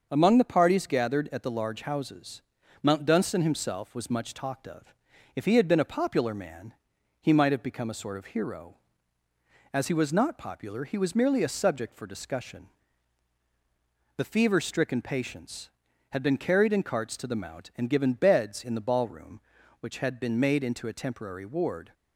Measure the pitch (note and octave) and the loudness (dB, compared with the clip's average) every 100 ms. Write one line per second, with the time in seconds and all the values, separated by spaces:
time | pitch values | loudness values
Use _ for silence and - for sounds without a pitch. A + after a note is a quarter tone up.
0 | _ C#3+ F3 A#3+ A#3+ F#3 F3 F#3+ - C3 | _ 2 6 6 4 4 6 4 2 0
1 | A#2+ C#3+ C#3+ B2+ C3+ A2+ A2 A2 - D3 | 0 -2 -2 -6 -6 -4 -4 -6 -6 -6
2 | C3 F#2 - - _ _ _ - C#3+ D3+ | -8 -14 -18 -20 _ _ _ -2 2 2
3 | C#3+ E3+ F#3+ F#3 D#3+ C#3+ - F#2+ G#2+ B2 | 4 4 4 0 0 0 -4 -6 -8 -10
4 | - A#2 - - C3+ B2+ - - - _ | -4 -4 -4 -10 -10 -10 -14 -18 -20 _
5 | _ _ _ - F#3+ A#3+ E3 E3 C3+ - | _ _ _ -4 4 4 6 4 2 -2
6 | E4+ E3+ A#2 G#2 E2+ E2 G#2+ _ _ _ | -2 0 -2 -6 -10 -14 -18 _ _ _
7 | _ _ - D3+ C#3+ C3+ B2+ - A2+ G#2+ | _ _ 4 6 4 2 -4 -8 -8 -8
8 | G#2+ G2 - A3+ F#3 E2+ E2+ _ _ _ | -10 -10 -8 -6 -6 -8 -14 _ _ _
9 | _ _ _ _ _ _ _ C#3 C3+ D#3+ | _ _ _ _ _ _ _ -4 0 0
10 | D3 E3+ D4 - - F2+ G#2+ A2 D3 G3+ | 2 2 0 -2 -12 -10 -10 -8 -6 -2
11 | F#3 A3+ C4 C4+ D3+ - G3 C#3+ A2 - | 0 2 2 2 0 2 0 0 -8 -10
12 | G2 G2 - B2+ - F#2 - _ _ _ | -14 -14 -8 -8 -8 -18 -20 _ _ _
13 | _ _ _ _ _ _ _ _ _ _ | _ _ _ _ _ _ _ _ _ _
14 | _ - C3+ G#3+ A3+ F#3 - - D#3 B2 | _ -8 -2 2 2 2 0 -2 0 -2
15 | - C3+ B2+ F2+ - - - _ _ _ | -2 -6 -6 -12 -16 -16 -18 _ _ _
16 | _ C#3 C#3 C3+ - F#3 G#3+ G3+ - A#2 | _ -2 0 0 2 4 4 2 0 -4
17 | A2 - B2+ A2+ E2+ E2 - - A#2+ C#3 | -4 -10 -6 -6 -6 -12 -16 -6 0 2
18 | C3+ B2 F#3 D#3+ G#2+ - B2 A2+ G#2+ B2 | 2 4 6 6 2 -10 -6 -4 0 0
19 | A#2 D#2+ D#2+ F#2+ _ _ _ _ A#2 - | 0 -8 -18 -20 _ _ _ _ -12 -4
20 | C3+ B2 B2 A#2 C#3 C#3+ B2+ A#2 A#2 - | -4 -2 -2 2 2 2 -2 -6 -8 -6
21 | C3+ A#2+ G#2 F#2 G2 D#3 D#3+ E2+ F2 _ | -8 -8 -10 -12 -10 -4 -4 -6 -14 _
22 | _ | _